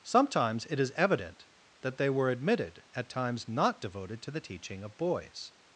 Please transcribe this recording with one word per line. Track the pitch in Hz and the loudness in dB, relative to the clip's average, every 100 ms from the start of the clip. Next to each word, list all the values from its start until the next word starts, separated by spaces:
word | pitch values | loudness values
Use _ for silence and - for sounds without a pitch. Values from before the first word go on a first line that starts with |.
Sometimes | - 240 277 165 117 113 | 6 6 6 4 2 0
it | - 139 | -4 0
is | 131 | 0
evident | 143 196 151 87 - - - - _ | 2 2 2 -2 -12 -20 -20 -20 _
that | 131 131 | -8 0
they | 139 | 2
were | 135 131 | 4 2
admitted | 127 151 226 87 - - | 2 0 0 -2 -8 -10
at | 123 120 | -8 -6
times | 127 123 120 - | -2 -2 -2 -4
not | 113 226 - | 2 2 0
devoted | 107 95 95 110 | -8 -8 -10 -10
to | - | -8
the | 151 | -10
teaching | - 90 - 95 | -10 -12 -10 -10
of | 101 - | -10 -4
boys. | 170 120 78 - - - _ | -2 -2 -4 -16 -16 -18 _